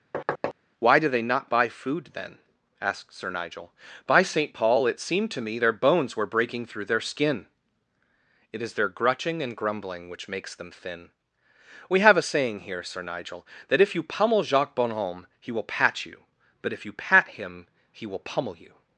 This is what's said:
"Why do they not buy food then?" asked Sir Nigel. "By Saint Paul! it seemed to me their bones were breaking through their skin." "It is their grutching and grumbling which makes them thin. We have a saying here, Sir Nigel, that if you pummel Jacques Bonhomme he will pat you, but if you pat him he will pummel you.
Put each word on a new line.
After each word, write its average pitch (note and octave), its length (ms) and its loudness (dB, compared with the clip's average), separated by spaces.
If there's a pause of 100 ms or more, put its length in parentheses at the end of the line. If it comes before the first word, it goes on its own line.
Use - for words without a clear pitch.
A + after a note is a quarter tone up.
(800)
"Why B2 200 6
do D#3 100 2
they B2 140 0
not B2+ 260 -2
buy A#2+ 220 2
food D3+ 420 -6
then?" - 240 -12 (460)
asked - 280 -6
Sir F#2+ 200 -10
Nigel. F2 420 -8 (340)
"By D#3 140 6
Saint D#3+ 320 -2
Paul! B2 340 4
it - 140 0
seemed G#3+ 300 -2
to C3 100 -6
me A2 180 -6
their A#2 160 4
bones C3+ 440 2
were G#2+ 100 0
breaking A#2 400 -2
through G#2 200 -10
their A2+ 140 0
skin." C#3+ 460 -2 (1040)
"It A2 80 -8
is A2+ 140 -6
their G2+ 160 2
grutching C3+ 540 -2
and A#2+ 120 -6
grumbling F#2+ 540 -6
which - 180 -12
makes G2 280 -8
them F2 160 -14
thin. E2+ 400 -14 (760)
We F#3 120 4
have G3+ 180 8
a D#3 60 2
saying A#2+ 380 -2
here, F#2 200 -8
Sir F2+ 220 -10
Nigel, F2 420 -10 (220)
that C#3+ 140 4
if G3 120 4
you E3+ 80 -2
pummel G#3+ 400 2
Jacques C#3 320 2
Bonhomme G#2+ 540 -2 (120)
he - 120 -10
will A2 120 -2
pat - 420 0
you, - 180 -20 (360)
but A2 120 -4
if G#2+ 120 -12
you G#2 80 -10
pat - 360 2
him F2+ 400 -12 (240)
he - 160 -12
will F#2+ 120 -6
pummel A2 380 -6
you. - 160 -20 (240)